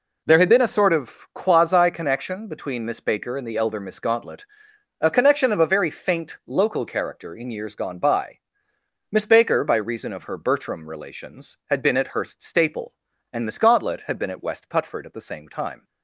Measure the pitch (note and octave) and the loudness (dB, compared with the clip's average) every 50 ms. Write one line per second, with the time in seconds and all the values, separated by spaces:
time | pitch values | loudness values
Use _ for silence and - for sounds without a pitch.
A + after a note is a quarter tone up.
0 | _ _ _ _ _ - D#3+ E3 F3+ F3 A3+ B3+ B3+ - - G#3+ G#3 F#3+ E3+ D3+ | _ _ _ _ _ 4 6 6 8 6 6 4 4 2 2 2 4 4 4 2
1 | B2+ - - - - _ _ - - F#3+ F3 D#3+ E3+ E3 F#3 F3+ F3 F3 E3+ - | 0 -4 -16 -20 -20 _ _ -4 0 4 4 4 4 6 4 4 4 4 2 -2
2 | E3 D3 C3+ C3+ - - F#3 G3 A3+ G#3 D#3+ - - D3 B2+ A#2+ A2+ A2+ A2+ - | -2 -2 -2 -2 -4 -8 -8 -8 -8 -10 -10 -8 -6 -6 -4 -4 -4 -6 -6 -4
3 | _ A#2 A2 G#2 - A#2+ B2+ C#3 B2 A#2 A2 G#2+ A2 A2 G2+ G#2 G2 F#2+ - - | _ -2 -2 -2 -2 -6 -6 -6 -6 -4 -2 0 0 0 -2 -4 -8 -8 -10 -4
4 | - A#2 A#2 A#2 - D#2+ D#2+ - - _ _ _ - _ _ _ _ _ _ _ | -2 -2 -2 -2 -4 -10 -14 -14 -16 _ _ _ -20 _ _ _ _ _ _ _
5 | E3+ D#3+ E3 B3 B3 C#4 C#4+ - C#4 A#3+ G#3+ E3+ E3 D3 F#3 G3+ F#3+ D#3 - - | -2 2 4 6 6 6 6 4 2 0 4 2 4 4 4 2 2 0 -2 -4
6 | - - F3 E3 E3 E3 - _ _ - B2+ D#3 G#3 A3 - C#3 A#2+ - - G#2+ | -4 -2 -2 -2 -4 -10 -16 _ _ -4 0 0 0 2 0 -4 -4 -2 -2 -4
7 | F2+ D2+ - _ - E2+ E2+ G#2+ A#2+ B2 A2+ G#2 G#2+ G#2 - - A2 F#2 F2+ F2+ | -4 -4 -6 _ -12 -12 -12 -10 -8 -8 -6 -6 -8 -8 -6 -6 -6 -6 -4 0
8 | C#3 D3 B2 F2 B1+ - - _ _ _ _ _ _ _ _ _ _ _ _ _ | 2 2 2 2 0 -6 -16 _ _ _ _ _ _ _ _ _ _ _ _ _
9 | _ _ - G#3+ - - A3+ A3+ A#3 - D3 A#2+ C3 D3 B2 A2 G2+ A2 A#2+ A2 | _ _ -2 -2 2 6 4 4 6 4 0 0 2 2 0 0 0 -2 -6 -6
10 | - A#2 G2+ F#2 - - G2 E2+ E2 B2 C#3 C#3 - - G#2 E2+ D#2 D#2 D#2+ D2+ | -6 -8 -8 -8 -8 -8 -10 -4 _ 0 0 0 -2 -8 -8 -8 -8 -10 -10 -10
11 | D2 C#2 C#2+ - D2+ C#2+ D2+ B2+ C#3 - - _ _ _ C#3+ C3+ B2 C#3+ B2+ C3 | -10 -12 -12 -14 -14 -14 -14 -14 -16 -16 -18 _ _ _ -4 0 0 0 0 0
12 | C3+ - - A#2 G2 - - _ - - - F3 D#3+ D3+ - E2+ - - _ _ | -2 -2 -4 -6 -6 -6 -10 _ -12 -2 0 0 0 0 -2 -8 -10 -10 _ _
13 | _ _ _ _ _ _ - A#2 A#2 A2 - - - A3 A#3+ G#3+ A#2+ F#2+ E2+ - | _ _ _ _ _ _ -8 -6 -6 -6 -2 2 4 4 4 4 2 -2 -4 -4
14 | - - C3 F#2 G#2 F#2 F#2 F2+ - E2 D#2+ - _ _ - D#3+ - - - D#2+ | -6 -8 -6 -4 -4 -6 -6 -6 -6 -6 -6 -6 _ _ -4 -4 -4 -4 -10 -10
15 | C#2+ D#2+ _ A2+ - - - D2+ D2+ - - - C#3 F2 C2 A#1 _ _ _ _ | -10 -10 _ -12 -10 -10 -10 -12 -12 -14 -10 -8 -8 -8 -8 -10 _ _ _ _